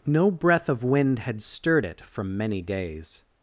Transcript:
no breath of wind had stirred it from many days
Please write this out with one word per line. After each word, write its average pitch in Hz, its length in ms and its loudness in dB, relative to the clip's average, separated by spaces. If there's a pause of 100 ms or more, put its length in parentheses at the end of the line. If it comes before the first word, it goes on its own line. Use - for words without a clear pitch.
no 160 260 4
breath 170 360 2
of 123 160 -2
wind 135 360 2
had 107 220 -8
stirred 156 440 0
it 85 180 -10
from 98 360 -6
many 104 240 -2
days 85 640 -8 (180)